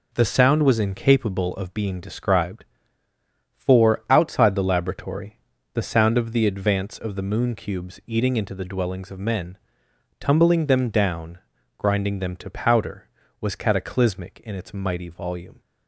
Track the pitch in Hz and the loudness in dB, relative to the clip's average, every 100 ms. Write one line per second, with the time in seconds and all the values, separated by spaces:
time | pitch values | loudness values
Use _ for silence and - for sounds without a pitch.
0 | _ - 117 - 131 151 143 113 101 95 | _ -2 0 4 4 4 4 2 -2 0
1 | - 135 107 95 90 - 92 107 101 92 | 4 4 2 -2 -2 -4 -6 -4 -4 -4
2 | 90 - - 95 87 101 - _ _ _ | -10 -8 2 2 2 -8 -20 _ _ _
3 | _ _ _ _ _ _ - 123 113 110 | _ _ _ _ _ _ 4 6 6 2
4 | - 135 165 - 110 98 95 90 87 - | 4 4 4 4 4 4 0 0 -2 -8
5 | 95 95 104 _ _ _ _ - - 117 | -8 -8 -10 _ _ _ _ -6 0 2
6 | 110 117 113 117 107 98 98 98 95 - | 4 2 0 0 0 0 0 0 -4 -8
7 | 113 101 95 107 123 117 - 95 92 - | -8 -6 -2 -2 -2 -4 -6 -6 -6 -14
8 | - 113 127 123 101 95 90 95 90 92 | -4 0 0 0 -4 -8 -6 -4 -4 -6
9 | 92 95 104 110 87 95 _ _ _ _ | -8 -6 -4 -2 -6 -14 _ _ _ _
10 | _ _ - 156 170 170 143 131 123 104 | _ _ 0 4 4 2 2 0 2 0
11 | 98 85 82 85 _ _ _ _ 104 101 | 0 -2 -8 -14 _ _ _ _ -2 0
12 | 101 101 92 90 - - - 117 98 - | -2 -2 -4 -6 -10 -4 2 2 0 -12
13 | _ _ _ _ 107 - 113 98 - - | _ _ _ _ -8 -4 -2 -2 -2 0
14 | 120 95 90 - 113 98 - 98 95 90 | 0 0 -12 -12 -10 -10 -8 -6 -4 -4
15 | 87 85 90 90 92 110 _ _ | -8 -8 -6 -6 -10 -20 _ _